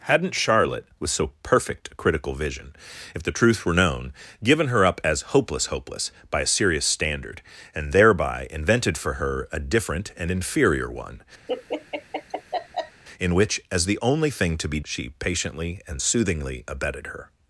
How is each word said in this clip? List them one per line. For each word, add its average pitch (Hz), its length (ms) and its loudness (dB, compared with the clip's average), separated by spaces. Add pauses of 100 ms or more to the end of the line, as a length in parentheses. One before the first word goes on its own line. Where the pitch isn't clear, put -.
Hadn't 156 280 2
Charlotte, 78 540 2 (120)
with - 120 -4
so 71 180 0 (140)
perfect - 480 2
a - 40 -20
critical 73 380 0
vision, 67 400 -8 (400)
if 87 80 -8
the 87 100 -4
truth 113 360 4
were 85 60 2
known, 67 400 2 (300)
given 147 260 4
her 117 140 4
up 90 200 4
as 78 260 0
hopeless 113 380 2
hopeless - 440 -6 (200)
by 73 100 0
a 67 60 0
serious 82 380 2
standard, 73 580 -4 (320)
and 73 180 -4
thereby 80 560 6
invented 90 480 0
for 71 160 -4
her 65 380 -4
a 78 80 -4
different 78 580 -2
and 85 140 -4
inferior 90 580 0
one, 58 320 -12 (2000)
in 90 140 0
which, 101 260 2 (100)
as 87 140 0
the 104 160 0
only 151 280 2
thing 85 280 -2
to 80 100 -6
be 76 160 -4
she - 360 -8
patiently 85 680 -6
and 69 140 -8
soothingly 76 680 0
abetted 71 400 -6
her? - 220 -14 (200)